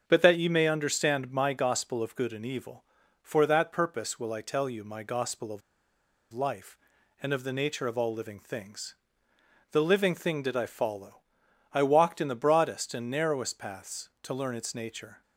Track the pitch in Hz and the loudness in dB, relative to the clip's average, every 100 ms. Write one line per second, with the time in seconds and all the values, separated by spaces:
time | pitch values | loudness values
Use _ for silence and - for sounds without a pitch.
0 | _ 165 180 170 170 165 160 156 147 - | _ 8 8 6 2 4 2 2 -2 0
1 | 156 143 127 135 139 135 127 117 - 123 | 2 2 -2 -2 -2 0 0 0 -4 -4
2 | 113 - 117 107 117 127 117 123 _ _ | -4 -4 -6 -4 -8 -8 -10 -18 _ _
3 | _ _ - 156 147 156 165 - 170 120 | _ _ -2 2 4 4 2 -2 -2 -2
4 | 107 - 113 110 - 139 139 113 104 107 | -8 -8 -6 -6 -4 -4 -2 -6 -10 -12
5 | 107 120 117 - 110 104 _ _ _ _ | -6 -4 -4 -6 -10 -10 _ _ _ _
6 | _ _ _ 113 139 104 - - _ _ | _ _ _ -4 -4 -4 -14 -20 _ _
7 | _ _ 139 139 131 131 147 - 127 117 | _ _ -4 -4 -4 -2 -4 -2 -4 -2
8 | 117 110 107 101 - 123 98 107 - _ | -2 -4 -10 -14 -10 -10 -10 -14 -16 _
9 | _ _ _ _ _ _ _ 156 160 196 | _ _ _ _ _ _ _ 0 4 4
10 | 196 165 185 151 131 127 110 - 117 104 | 4 0 -2 -2 -2 -2 -4 -2 -4 -2
11 | 98 - _ _ _ _ _ 143 139 147 | -12 -20 _ _ _ _ _ 0 6 6
12 | 170 - 147 117 147 160 147 98 - 123 | 6 0 -4 0 4 4 4 -2 -8 -6
13 | 120 139 160 139 110 - 110 95 - - | -4 -2 0 -2 -4 -8 -12 -12 -12 -14
14 | - _ - 131 135 117 - 120 113 - | -14 _ -10 -6 -4 -6 -8 -8 -10 -10
15 | 107 110 _ | -16 -20 _